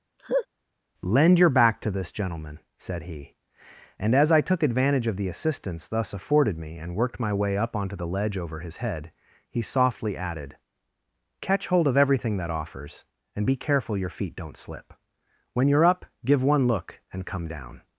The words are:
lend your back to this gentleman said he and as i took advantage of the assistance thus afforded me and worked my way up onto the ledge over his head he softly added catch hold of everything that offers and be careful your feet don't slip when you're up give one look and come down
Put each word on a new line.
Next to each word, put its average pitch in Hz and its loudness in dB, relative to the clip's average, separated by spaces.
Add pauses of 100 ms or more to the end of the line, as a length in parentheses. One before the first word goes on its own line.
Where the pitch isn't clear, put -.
(1040)
lend 147 6
your 170 6
back 120 4
to 110 -2
this 92 -4
gentleman 80 -6 (180)
said 87 -6
he 78 -12 (640)
and 113 2
as 147 4
i 156 6
took 175 0
advantage 127 2
of 101 0
the 98 -2
assistance 87 -4
thus 110 -2
afforded 123 2
me 80 -8
and 87 -6
worked 120 -2
my 104 0
way 101 0
up 107 -2
onto 98 -4
the 87 -6
ledge 98 -2
over 80 -6
his 85 -10
head 82 -6 (380)
he 120 -2
softly 120 0
added 80 -8 (840)
catch 196 -2
hold 175 4
of 131 4
everything 131 2
that 85 -4
offers 76 -8 (300)
and 104 0
be 131 2
careful 127 -2
your 92 -2
feet 87 -6
don't 80 -10
slip - -12 (600)
when 131 2
you're 143 4
up 175 2 (200)
give 131 4
one 139 4
look 113 -2 (100)
and 92 -6
come 85 -6
down 67 -12 (180)